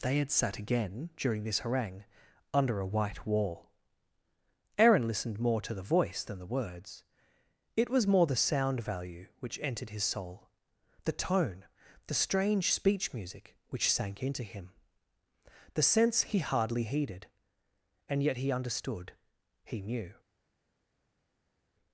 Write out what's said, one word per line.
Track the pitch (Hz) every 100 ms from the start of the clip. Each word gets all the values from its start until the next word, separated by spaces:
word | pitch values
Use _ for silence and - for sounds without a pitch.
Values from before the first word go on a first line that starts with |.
They | 123 147
had | 143
sat | - 107 -
again | 104 120 101 104 170
during | - 127 107
this | 107 101
harangue, | 117 127 107 95 - - - _ _
under | 143 135 104
a | 95
white | 107 104 - -
wall. | 107 98 85 - _ _ _ _ _ _ _ _ _ _ -
Aaron | 233 180 113
listened | 110 120 104
more | 120 113
to | -
the | 101
voice | 98 170 107 -
than | - 95
the | 90
words. | 131 98 90 - - _ _ _ _ _ _ _ -
It | 240
was | 254 196
more | 196
the | 160
sound | 127 - 143 135 131
value | 107 92 90 85 95 _
which | 123 -
entered | 143 117 117
his | 107
soul, | - 107 90 90 - _ _ _ _ _
the | -
tone, | - - 185 127 92 - _ - - -
the |
strange | - - 190 202 208 175
speech | - 196 196 -
music | 117 90 - - _ _
which | 123 -
sank | - 101 98
into | 131 135
him. | 110 104 90 - _ _ _ _ _ _ - - -
The | -
sense | 147 220 233 -
he | - 196
hardly | 147 131 113 117
heeded. | 110 143 135 92 - _ _ _ _ _ _ _ -
And | 143
yet | 143 123
he | 135
understood, | 127 123 - - 98 90 - _ _ _ _
he | - 110
knew. | 98 120 92 - _ _ _ _ _ _ _ _ _ _ _ _ _ _ _ _ _